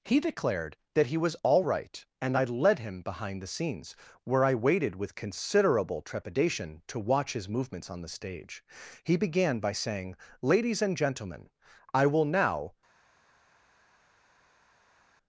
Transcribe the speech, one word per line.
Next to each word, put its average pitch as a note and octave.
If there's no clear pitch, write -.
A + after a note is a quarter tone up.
He C4+
declared A2
that C#3
he E3
was D#3+
"all D3+
right," -
and C3
I C3
led C3+
him F#2+
behind G2
the F#2+
scenes, A#2
where C3
I C3+
waited B2
with F#2+
considerable G#2+
trepidation G2
to -
watch B2+
his G2
movements A2+
on F2+
the E2
stage. -
He E3+
began E3
by G2+
saying: F#2+
"Ladies G#3+
and G3
gentlemen: G2
I C3+
will D3+
now A#2+